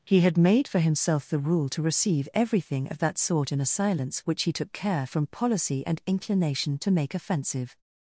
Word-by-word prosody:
He 190 Hz, -3 st, +5 dB
had 175 Hz, -1 st, +3 dB
made 200 Hz, +11 st, +6 dB
for 190 Hz, -, 0 dB
himself 155 Hz, -2 st, +1 dB
the 155 Hz, -, 0 dB
rule 150 Hz, -1 st, 0 dB
to 155 Hz, -, -4 dB
receive 160 Hz, -2 st, +1 dB
everything 195 Hz, -, 0 dB
of -, -, -8 dB
that 155 Hz, 0 st, -1 dB
sort 150 Hz, -6 st, +1 dB
in 140 Hz, -1 st, -1 dB
a -, -, -1 dB
silence 170 Hz, -4 st, 0 dB
which 165 Hz, -2 st, -1 dB
he 170 Hz, -, -1 dB
took 170 Hz, +5 st, -6 dB
care 185 Hz, -9 st, -2 dB
from 150 Hz, +3 st, -2 dB
policy 175 Hz, -, -1 dB
and 165 Hz, -1 st, -3 dB
inclination 175 Hz, -, -1 dB
to 200 Hz, -, -1 dB
make 160 Hz, -4 st, 0 dB
offensive. 140 Hz, -9 st, -4 dB
160 Hz, 200 wpm, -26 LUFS, 140-190 Hz, -, made